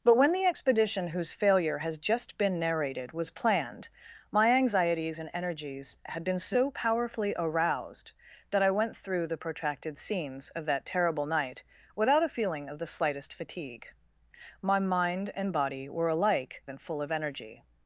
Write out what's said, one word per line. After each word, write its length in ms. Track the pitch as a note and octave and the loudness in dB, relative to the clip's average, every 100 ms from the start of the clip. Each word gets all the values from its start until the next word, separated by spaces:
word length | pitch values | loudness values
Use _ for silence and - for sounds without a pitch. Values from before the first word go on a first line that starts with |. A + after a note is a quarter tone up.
But 140 | A#3+ A#3 | 6 6
when 140 | C#4+ | 6
the 140 | F#4 | 4
expedition 640 | F#4+ F4 - A3 G#3+ G3+ F3 | 2 2 2 4 2 0 -2
whose 260 | E3+ E3+ | -2 -2
failure 420 | - G3+ F#3+ D#3+ D3 | 2 4 4 2 -2
has 220 | D#3+ D#3 | -4 -4
just 360 | - A#3+ - | 0 0 0
been 220 | - G3+ F3 | 0 0 2
narrated 540 | E3 D#3+ C#3+ C3+ B2+ | 0 0 -2 -4 -6
was 180 | D#3+ D#3+ | -4 -4
planned, 580 | - A#3 F#3+ B2 G#2+ - _ - - _ | 0 2 2 0 -8 -16 _ -20 -20 _
my 180 | G#3 A3 | 4 4
anxieties 720 | B3+ B3+ G3 E3+ E3 D#3+ D#3+ | 4 4 4 2 2 -2 -6
and 100 | D#3+ | -6
energies 640 | F3 F3+ D#3 D3 C3+ C#3 - | -4 -4 -6 -8 -6 -6 -6
had 180 | - E3+ | -8 -4
been 160 | E3+ F#3 | -2 2
so 320 | - B3 C4+ | 2 2 0
powerfully 640 | - A#3 A3+ A#3+ - G3+ - | 0 0 0 -2 -2 -2 -2
aroused 720 | E3 D#3+ E3+ C3+ F2 - - _ - - _ | 0 2 0 0 -4 -12 -16 _ -20 -20 _
that 140 | G3+ | 2
I 100 | G3 | 4
went 240 | G3 A3+ - | 2 0 -4
through 300 | - F3+ E3 | -4 -2 -2
the 100 | D#3+ | -4
protracted 640 | E3 D#3+ D3+ C#3+ D#3+ D3 | -4 -4 -4 -4 -8 -6
scenes 500 | - G3+ D3 C3+ C#3+ | -4 -2 -4 -4 -4
of 100 | E3+ | -4
that 220 | D3+ C#3 - | -2 -2 -2
terrible 400 | F3+ F3 D3+ D3 | 0 2 0 0
night 360 | D#3+ C3 B2+ - - - | -2 -2 -8 -18 -20 -14
without 280 | - A3 D4+ | -2 4 4
a 120 | D#4+ | 2
feeling 320 | - G3+ D3+ C#3 | 0 -2 -2 -6
of 120 | D3+ | -6
the 80 | E3 | -4
slightest 440 | - D#3 C#3 - | 0 0 0 -8
fatigue. 600 | - E3 F3+ C#3 A#2+ - _ _ _ _ - - - | -10 -8 -8 -10 -12 -18 _ _ _ _ -20 -20 -6
My 200 | F#3+ G3 | 0 2
mind 500 | F#3+ F3+ F3 F#3 G3+ | 2 2 2 0 -4
and 180 | - G3 | -4 -2
body 340 | D#3+ C3+ C3+ C3+ | 0 0 -2 -8
were 200 | E3 E3 | -2 0
alike 560 | D#3+ G#3 D#3+ C3 - - | 2 2 2 -2 -14 -12
and 100 | C3+ | -12
full 220 | - D3+ | -8 -6
of 100 | D3 | -2
energy. 500 | D#3 D3+ C3+ A2 A#2+ _ _ | -2 -2 -6 -12 -16 _ _